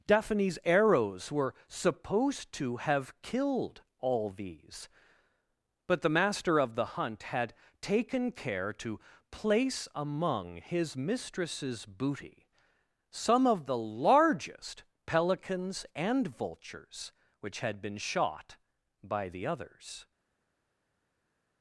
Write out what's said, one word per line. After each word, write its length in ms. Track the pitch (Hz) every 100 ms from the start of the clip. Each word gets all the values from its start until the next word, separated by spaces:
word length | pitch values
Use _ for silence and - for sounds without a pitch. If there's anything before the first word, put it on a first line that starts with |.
| -
Daphne's 500 | 208 214 214 196 156
arrows 680 | 170 175 220 156 104 92 -
were 220 | 147 131 - _
supposed 840 | - 180 135 - 202 277 262 -
to 240 | - 135 120
have 420 | 156 143 131 -
killed 600 | - 247 277 254 101 - _ _
all 300 | 127 120 107
these, 600 | 95 95 78 - - - _ _ _ _ _ _ _ _ _ -
but 140 | 180
the 80 | 160
master 500 | 156 202 196 - 156
of 160 | 127
the 100 | 120 107 -
hunt 260 | 139 110
had 300 | - 135 117 - _ _
taken 500 | - 208 220 262 247
care 400 | - 135 95 98
to 260 | - 117 104 - - _
place 560 | - 214 214 262 - -
among 640 | - 147 147 170 113 87 87
his 380 | - 175 156
mistress's 920 | 131 143 247 - - 170 - 139 117
booty 600 | - 95 139 139 - _ _ _ _ _ _ _ _
some 360 | - - 247 262
of 180 | 208
the 120 | 135 123
largest 1040 | 110 110 165 269 320 185 - - - - - _
pelicans 800 | - 160 175 185 - 185 185 190 -
and 320 | - 185 262 196
vultures 840 | 117 101 80 - 76 - - - _ _ _
which 200 | 104 -
had 220 | 117 104
been 160 | 101 101
shot 600 | - 185 123 76 - - _ _ _ _
by 240 | 98 104 95
the 180 | 90 117
others. 580 | 156 - _ - - - _ _ _ _ _ _ _ _ _ _ _ _ _ _ _